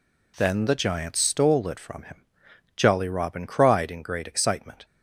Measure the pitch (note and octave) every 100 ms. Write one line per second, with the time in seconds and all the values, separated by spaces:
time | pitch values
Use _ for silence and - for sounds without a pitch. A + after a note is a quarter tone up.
0 | _ _ _ - F#2+ G2 A2 C#3 G2+ F2
1 | E2 - - - D3 D3+ F#2 D2 - -
2 | - - _ _ _ - _ - A2+ F#2+
3 | F#2 F#2 E2+ F2 F2 - C3+ G2+ E2 E2
4 | D#2+ F2 E2 - A#2 F#2 - - - _